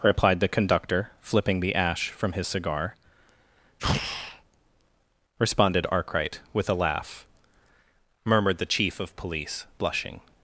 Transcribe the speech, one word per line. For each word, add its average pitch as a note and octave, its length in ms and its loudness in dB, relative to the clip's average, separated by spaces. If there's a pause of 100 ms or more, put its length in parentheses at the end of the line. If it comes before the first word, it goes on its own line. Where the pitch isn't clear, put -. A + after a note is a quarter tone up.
replied F#2+ 360 4
the F#2+ 80 4
conductor, F#2 640 2 (100)
flipping G2+ 380 2
the F2+ 160 0
ash F2 340 0
from F#2 240 -4
his F2+ 140 -4
cigar.""... E2+ 500 -4 (2500)
responded F#2+ 520 4
Arkwright, E2 500 -2 (120)
with G#2 180 -2
a G2 40 2
laugh.""... E2+ 520 -4 (1000)
murmured G2+ 340 4
the F2+ 80 -2
chief - 340 -2
of F#2 160 -10
police, D#2+ 500 -8 (120)
blushing." - 420 -6 (240)